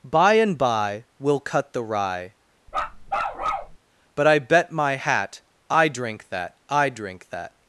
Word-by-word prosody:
By 160 Hz, +8 st, +5 dB
and 220 Hz, -6 st, +4 dB
by, 110 Hz, -4 st, 0 dB
we'll 140 Hz, 0 st, +1 dB
cut 140 Hz, +1 st, -3 dB
the 125 Hz, -, -4 dB
rye, 95 Hz, -5 st, -4 dB, 1.8 s
But 145 Hz, +1 st, +2 dB
I 155 Hz, 0 st, +7 dB
bet 165 Hz, +5 st, +3 dB
my 145 Hz, -3 st, 0 dB
hat -, -, -1 dB, 0.3 s
I 160 Hz, 0 st, +6 dB
drink 120 Hz, -7 st, -8 dB
that, -, -, -7 dB
I 145 Hz, 0 st, +3 dB
drink 100 Hz, -7 st, -13 dB
that. -, -, -11 dB
135 Hz, 140 wpm, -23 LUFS, 110-155 Hz, 1.8 s, I